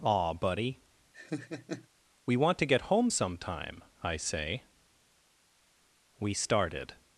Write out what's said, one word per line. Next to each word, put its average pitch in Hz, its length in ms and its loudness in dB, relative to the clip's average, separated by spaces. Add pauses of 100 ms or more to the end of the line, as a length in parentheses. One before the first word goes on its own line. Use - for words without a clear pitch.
"Aw 92 300 4
Buddy, 101 460 -2 (1500)
we 123 100 2
want 156 220 4
to 170 80 2
get 131 180 4
home 233 280 2
sometime! 87 760 -4 (180)
I 92 140 -2
say, 82 480 -4 (1600)
we 104 120 -2
started 82 640 0 (220)